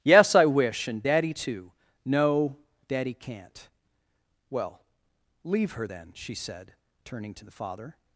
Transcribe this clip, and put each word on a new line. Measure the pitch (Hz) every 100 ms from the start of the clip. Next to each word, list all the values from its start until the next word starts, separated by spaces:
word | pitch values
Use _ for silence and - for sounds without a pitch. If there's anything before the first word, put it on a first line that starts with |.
"Yes, | 143 190 202
I | 190
wish. | 156 139 123 107 -
And | 110
daddy, | 131 156 160
too." | 156 - 104 90 _ _ _
"No, | 127 143 147 147 147 139 _ _ -
daddy | 131 131
can't. | 117 - 107 90 - - _ _ _ _ _ _ _ _
Well, | 131 92 - _ _ _ _ _ _
leave | 165 208 208
her | 123
then," | 107 90 85
she | - -
said, | 113 - 90 98 _ _ _
turning | - 120 104
to | 98
the | 107
father. | - 101 95 123 - _